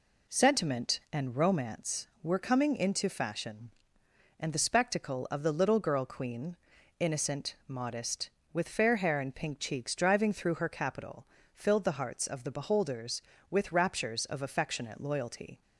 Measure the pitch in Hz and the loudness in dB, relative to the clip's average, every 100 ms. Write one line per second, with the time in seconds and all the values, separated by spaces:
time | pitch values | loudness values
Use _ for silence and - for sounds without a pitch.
0 | _ _ _ - 262 285 160 120 - - | _ _ _ 4 4 6 0 -2 -2 -4
1 | _ 151 131 120 170 175 120 104 - - | _ -4 -4 2 4 4 -2 -6 -6 -6
2 | - _ 160 185 - 262 294 254 190 190 | -8 _ -2 -2 4 4 4 2 0 0
3 | 196 - 117 104 117 107 117 _ _ _ | -2 -2 -4 -4 -8 -10 -16 _ _ _
4 | _ _ _ _ 160 147 - 226 247 175 | _ _ _ _ -4 0 4 4 2 -4
5 | - 127 135 147 156 151 190 220 165 139 | -4 -6 -4 0 0 4 4 4 4 0
6 | 131 - 127 117 156 175 _ - _ _ | -2 -6 -6 -4 -8 -10 _ -20 _ _
7 | 175 151 - 143 - - - 131 120 117 | -2 0 -2 -2 -6 -10 -10 -6 -6 -4
8 | 117 - - _ _ 165 165 - 220 233 | -6 -6 -8 _ _ -4 -2 2 4 4
9 | 185 147 135 - 160 139 - 139 117 - | 2 2 -2 -4 -6 -4 -4 -4 -4 2
10 | 180 202 214 - 175 160 165 - 139 - | 4 6 4 2 0 0 -2 -2 -4 -4
11 | - - - _ _ _ - 208 185 143 | -12 -14 -18 _ _ _ 2 4 2 -2
12 | 123 - - 135 131 135 - 208 151 120 | -6 -4 -6 -4 -6 -8 2 2 2 -4
13 | 117 - _ - _ 185 196 170 185 - | -6 -8 _ -20 _ -2 2 2 2 0
14 | 113 113 - 135 135 - 151 - 117 107 | -4 -4 -6 -6 -4 -2 -2 -4 -8 -8
15 | 139 147 120 - - - _ | -4 -2 -4 -10 -14 -16 _